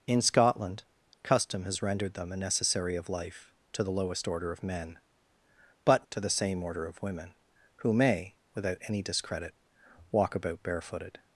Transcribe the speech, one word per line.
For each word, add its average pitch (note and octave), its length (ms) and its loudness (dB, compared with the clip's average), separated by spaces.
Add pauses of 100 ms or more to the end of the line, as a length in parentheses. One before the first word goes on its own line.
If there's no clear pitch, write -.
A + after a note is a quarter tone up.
In B2 120 4
Scotland, A2+ 640 4 (380)
custom G#2+ 440 2
has F#2+ 180 -4
rendered G2 320 -2
them F2 160 -8
a F#2+ 60 -6
necessary F#2+ 580 0
of E2+ 120 -4
life F2 460 -8 (200)
to A2 100 -2
the F#2+ 80 0
lowest F#2 360 -2
order E2+ 240 -4
of E2+ 120 -8
men; E2+ 360 -6 (840)
but C3+ 240 6
to - 100 -6
the G2 100 -2
same F#2+ 340 0
order E2+ 220 -4
of E2 160 -10
women, F#2 340 -8 (400)
who A#2 160 2
may, G#2+ 440 2 (200)
without F#2+ 220 -2 (100)
any G#2 120 -2
discredit, E2+ 540 -6 (560)
walk G2+ 240 4
about E2+ 300 -4
barefooted. E2+ 580 -6 (140)